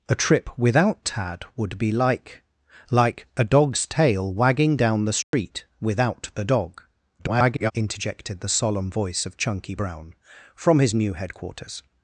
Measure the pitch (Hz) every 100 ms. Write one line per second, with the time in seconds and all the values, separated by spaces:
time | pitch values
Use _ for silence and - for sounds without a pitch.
0 | - 117 - 151 - - 120 123 202 -
1 | - - 90 87 - - 104 98 110 110
2 | 127 123 - - _ _ _ - - 120
3 | 120 - - - 110 135 147 120 - -
4 | 156 95 95 95 123 131 156 139 117 107
5 | 107 - - 139 90 - _ _ 110 101
6 | 123 - - - 104 127 87 - _ _
7 | _ _ - 120 123 120 117 117 107 -
8 | 107 - - 92 98 - 113 101 95 110
9 | 98 90 92 - - 95 - 95 98 80
10 | 80 - _ - - - - 156 131 110
11 | 104 90 92 - 87 - - - _ _